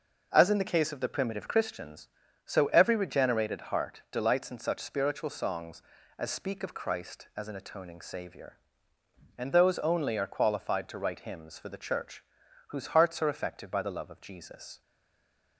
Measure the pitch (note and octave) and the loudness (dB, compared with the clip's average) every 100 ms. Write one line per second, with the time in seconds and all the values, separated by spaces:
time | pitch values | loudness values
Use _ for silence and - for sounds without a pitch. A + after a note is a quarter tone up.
0 | _ _ _ - F3+ G#3 F#3 E3+ D3+ C3+ | _ _ _ 6 6 4 2 0 0 -2
1 | B2+ - A#2+ G#2 - A3 A3 - D#2 D2+ | -2 0 -2 -2 0 0 0 -8 -12 -12
2 | - _ _ _ - - C#3+ D#3+ F#3+ A3+ | -18 _ _ _ 0 2 6 6 6 4
3 | F3 C3+ B2+ A2+ G#2+ F#2+ - F2 C#2 - | 2 2 2 2 0 -2 -2 -2 -2 -8
4 | _ A#2 A2 C3 - A#2+ - G2+ - C#3+ | _ 0 2 2 -2 -6 -4 -4 -4 -2
5 | C#3+ C#3+ D3+ - A2 F2 E2 E2 _ - | 0 -2 -6 -4 -4 -2 -6 -14 _ -20
6 | - - A#2+ - F#3+ G3 - - - F2+ | -20 -8 -6 -4 -6 -6 -8 -6 -4 -4
7 | F2 - - - G#2+ G2+ F#2 G2+ F2+ E2+ | -4 -16 -12 -10 -8 -8 -10 -12 -12 -12
8 | - F#2 F2+ - D#2 - _ _ _ _ | -10 -10 -10 -12 -16 -18 _ _ _ _
9 | _ _ - - C3 E3+ F3+ F3 D#3+ E3+ | _ _ -20 -10 4 6 6 4 0 2
10 | C3+ A2 G2+ - A2+ G#2 - G2 G2 G#2 | 2 0 -2 4 4 4 0 -2 -2 -4
11 | F#2+ F2 - F2 D#2+ - G2+ A#2 - G#2+ | -2 -4 -8 -10 -10 -12 -12 -10 -2 -2
12 | - - _ _ _ - _ C#3+ - D#3+ | -4 -16 _ _ _ -20 _ -8 4 6
13 | E3 - D#3 C#3 F2 - F#2+ G2+ F#2+ F2 | 6 4 -2 0 -6 -6 -4 -2 -2 -4
14 | D#2+ E2 - F#2 - - - - _ _ | -8 -12 -12 -12 -14 -16 -16 -16 _ _
15 | _ _ _ _ _ | _ _ _ _ _